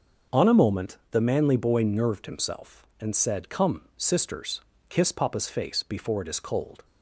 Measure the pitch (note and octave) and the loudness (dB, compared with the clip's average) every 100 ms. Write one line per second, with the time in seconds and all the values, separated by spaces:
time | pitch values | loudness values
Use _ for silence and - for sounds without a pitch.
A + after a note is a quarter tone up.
0 | _ _ _ B2+ G3+ A#3 A#2 F#2+ F#2 - | _ _ _ 4 6 8 6 4 -4 -12
1 | _ A2+ A#2 C#3 D3 B2+ A#2 A#2 A2 G#2 | _ 0 2 2 2 2 2 2 2 0
2 | A#2 G2+ - - - - - - _ _ | 0 -2 -10 -8 -8 -8 -14 -20 _ _
3 | A2 - A#2 G2 - - F#3+ G2+ _ _ | -6 -2 -2 -4 -6 0 0 0 _ _
4 | - F3 - C#2+ - - _ _ _ - | -2 -2 -2 -8 -10 -12 _ _ _ -2
5 | F3 - C3 G#2+ - - D2+ - - G2 | -2 0 -4 -2 -4 -6 -6 -8 -6 -8
6 | - G#2 E2 - - G#2 D2 - _ _ | -4 -4 -4 -8 -4 -4 -4 -16 _ _